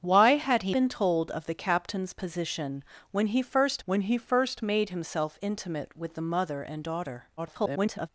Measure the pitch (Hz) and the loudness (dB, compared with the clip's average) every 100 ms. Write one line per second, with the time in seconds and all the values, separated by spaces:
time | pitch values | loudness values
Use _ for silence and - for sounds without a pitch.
0 | 175 190 226 294 277 240 190 262 254 - | 6 6 8 6 2 0 2 2 0 2
1 | 190 165 160 - 156 160 - 180 - 190 | 2 4 0 -4 -6 -6 0 0 0 -6
2 | 185 - 180 175 165 - 143 139 - - | -6 -6 -6 -4 -4 -4 -6 -6 -12 -20
3 | _ 196 214 240 247 269 277 - - 196 | _ 0 2 2 2 2 2 0 -2 0
4 | 196 240 - 247 254 - 208 214 214 180 | 2 -2 2 2 2 -2 0 0 0 -4
5 | 160 165 156 - 202 208 180 156 - - | -4 -4 -4 -4 -6 -4 -4 -6 -6 -8
6 | 165 160 165 170 175 143 - 156 156 165 | -8 -6 -2 -2 -2 -4 -6 -8 -6 -6
7 | 170 123 - - 165 - 208 143 214 - | -6 -10 -14 -12 -12 -4 -2 0 -2 -2
8 | 160 | -8